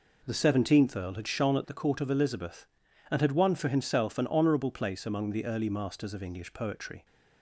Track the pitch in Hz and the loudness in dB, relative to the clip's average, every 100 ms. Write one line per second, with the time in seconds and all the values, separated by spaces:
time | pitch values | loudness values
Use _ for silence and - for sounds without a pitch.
0 | _ _ - - 156 131 113 147 131 104 | _ _ -8 2 4 4 6 6 6 0
1 | 90 95 107 - 139 135 - - 151 135 | -6 -6 -6 0 2 2 -2 -4 -2 -2
2 | 135 139 147 107 85 - - _ _ _ | -2 0 0 -2 -8 -12 -20 _ _ _
3 | - 139 147 143 190 175 139 139 - 135 | -6 0 2 4 2 2 0 0 0 0
4 | 110 - - 156 165 151 131 - 107 92 | 0 -2 0 2 4 2 0 -4 -6 -4
5 | 113 104 104 107 113 113 110 101 101 - | -6 -4 -2 -4 -4 -2 -2 -2 -6 -8
6 | 104 98 92 87 85 - 110 95 - - | -10 -8 -8 -10 -12 -8 -8 -8 -12 -14
7 | _ _ _ _ | _ _ _ _